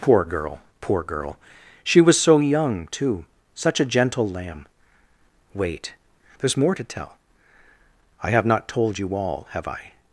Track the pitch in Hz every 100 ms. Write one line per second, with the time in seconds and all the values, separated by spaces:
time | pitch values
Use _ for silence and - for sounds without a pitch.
0 | 147 110 82 82 76 78 _ _ - 95
1 | 78 76 73 - - - - - - 175
2 | 170 165 - 156 147 147 151 95 82 -
3 | 139 95 - _ _ - 165 160 139 123
4 | 127 127 107 90 90 76 - _ _ _
5 | _ _ _ _ _ 101 90 80 - -
6 | _ _ _ _ 135 139 147 190 120 -
7 | 78 _ _ _ _ _ _ _ _ _
8 | _ _ 87 117 113 110 - 123 113 98
9 | 95 98 95 73 - 87 78 - - _
10 | _